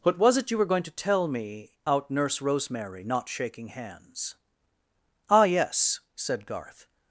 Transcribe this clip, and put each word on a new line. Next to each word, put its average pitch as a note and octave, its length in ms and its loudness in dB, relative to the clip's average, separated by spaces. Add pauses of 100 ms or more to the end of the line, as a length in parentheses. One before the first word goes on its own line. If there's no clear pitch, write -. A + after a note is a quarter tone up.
What F3 140 2
was A#3 180 6
it C4 140 -2
you A3+ 80 0
were G#3+ 80 2
going F3+ 180 0
to - 80 -12
tell F#3+ 360 0
me G#2+ 440 -6 (140)
out C#3+ 240 0
Nurse C#3 320 -2
Rosemary A#2+ 600 -4
not A#2+ 260 -4
shaking A#2 380 -8
hands?" - 680 -12 (960)
"Ah, G#3+ 140 8
yes," - 560 0 (160)
said A2+ 300 -6
Garth. - 420 -12 (220)